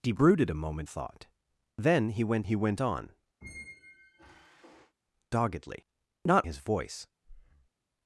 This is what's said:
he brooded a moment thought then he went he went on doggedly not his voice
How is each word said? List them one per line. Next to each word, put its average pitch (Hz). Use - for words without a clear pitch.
he 120
brooded 143
a 80
moment 78
thought -
then 117
he 113
went 110
he 104
went 104
on 87
doggedly 113
not 175
his 78
voice -